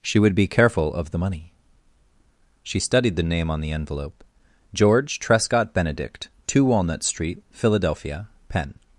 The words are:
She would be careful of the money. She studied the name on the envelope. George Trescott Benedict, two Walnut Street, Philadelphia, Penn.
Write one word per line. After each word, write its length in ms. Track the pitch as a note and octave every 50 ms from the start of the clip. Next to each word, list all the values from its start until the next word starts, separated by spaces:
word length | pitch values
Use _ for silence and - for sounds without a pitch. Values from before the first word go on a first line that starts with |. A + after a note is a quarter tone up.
She 180 | - - - G#2+
would 160 | G#2 G#2+ F#2
be 120 | G2+ G2
careful 460 | - - - A#2 A#2 - - D#2 D2+ -
of 180 | E2+ E2 -
the 80 | - E2+
money. 320 | F2 G2 F#2 D#2 E2 - _ _ _ _ _ _ _ _ _ _ _ _ _ _ _ _ _ _ _ _ _ _ _
She 160 | - -
studied 380 | G2 - - - B2+ B2 A#2 E2+
the 80 | E2+ E2+
name 260 | E2 E2+ E2 E2 D#2+
on 100 | D#2 D#2
the 120 | D#2 D2+
envelope. 520 | D#2 D#2 D2+ - D2+ C#2+ C#2+ - _ _ - _ _ _ _ _ _ _ _ _ -
George 460 | F#2+ G#2+ G#2 A2 B2 C#3+ D3 - -
Trescott 540 | - - A#2 A2+ - - B2 A#2 A2 - _
Benedict, 560 | F#2+ F2 D#2 D2 D2 C#2+ - - - - - _ _ _
two 200 | - - C#3 C#3
Walnut 380 | B2+ A#2+ G#2 F2+ E2+ D#2+ - -
Street, 400 | - - - E2 D#2+ F2+ - _ _
Philadelphia, 760 | _ - - A2+ G#2 G#2 F2 D#2+ D2+ - - D2 C#2+ E2+ A2 - _ _ _
Penn. 320 | _ - F#2+ D2 C#2 - _ _ _ _